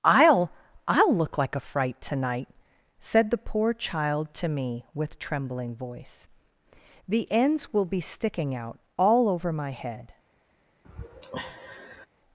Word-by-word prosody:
"I'll 265 - +8 0.4
I'll 405 -8 +6
look 165 -7 -1
like 140 -1 0
a - - -1
fright 130 -2 -3
tonight," 130 -2 -3 0.5
said 225 0 +3
the 240 - +3
poor 220 +2 0
child 150 -8 -2
to 170 - -2
me 125 -5 -4
with 150 0 -5
trembling 125 -5 -5
voice. 120 0 -12 0.8
"The 225 +3 -1
ends 275 +4 +2
will 205 -1 +4
be 185 0 -3
sticking 165 - -3
out 115 -1 -9 0.2
all 220 +6 +6
over 175 -2 -1
my 145 -3 -4
head." 120 -2 -10
155 Hz, 125 wpm, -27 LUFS, 130-215 Hz, 0.8 s, I'll